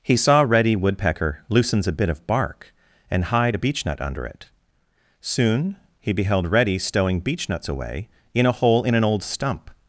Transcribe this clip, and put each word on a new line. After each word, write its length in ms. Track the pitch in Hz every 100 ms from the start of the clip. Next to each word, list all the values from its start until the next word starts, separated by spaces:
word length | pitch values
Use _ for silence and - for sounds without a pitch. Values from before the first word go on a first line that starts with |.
He 160 | -
saw 260 | 123 - 147
Reddy 340 | 139 113 113
Woodpecker 640 | 107 95 98 95 78 80 76 -
loosens 380 | 110 117 110 92
a 60 |
bit 160 | 82 95
of 160 | 76
bark 480 | - 117 104 - - _ _ _ _
and 140 | 92
hide 320 | 82 117 120
a 40 | 107
beechnut 420 | 123 147 - 69
under 240 | 69 67
it. 220 | 62 - - _ _ _ _ _ _ _
Soon 560 | - - 117 117 180 196 _ _
he 120 | -
beheld 380 | 101 95 95 85
Reddy 280 | 107 107 92
stowing 420 | - 104 95 90
beechnuts 480 | 90 170 - 85 -
away 400 | 69 58 65 110 _ _
in 120 | 117 123
a 60 |
hole 300 | 120 120 117
in 120 | 117
an 100 | 117
old 180 | 110 104
stump. 480 | - - 139 - - -